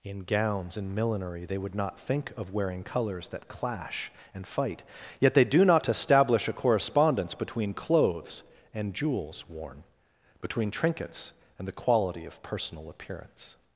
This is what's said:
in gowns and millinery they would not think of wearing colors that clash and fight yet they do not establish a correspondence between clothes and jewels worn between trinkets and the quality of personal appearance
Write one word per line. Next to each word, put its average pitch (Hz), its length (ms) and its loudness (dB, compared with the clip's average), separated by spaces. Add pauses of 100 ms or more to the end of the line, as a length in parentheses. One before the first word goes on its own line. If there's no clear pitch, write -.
in 98 180 -8
gowns 104 560 0
and 98 180 -4
millinery 95 500 -2
they 98 140 -2
would 95 160 -4
not 101 240 -2
think 143 360 -4
of 92 180 -8
wearing 92 300 -2
colors 101 440 -2
that - 200 -10
clash - 640 -8 (220)
and 95 140 -12
fight 117 340 -4 (380)
yet 139 160 6
they 135 80 10
do 135 200 6
not 175 240 6
establish 123 600 4
a 110 60 -4
correspondence 120 800 2
between 104 380 -4
clothes 101 680 0 (300)
and 104 200 -4
jewels 104 540 -4
worn 78 360 -12 (580)
between 110 300 -2
trinkets - 600 -4 (260)
and 95 80 -6
the 95 40 -6
quality 92 540 0
of - 160 -14
personal 80 480 -8
appearance - 680 -14 (180)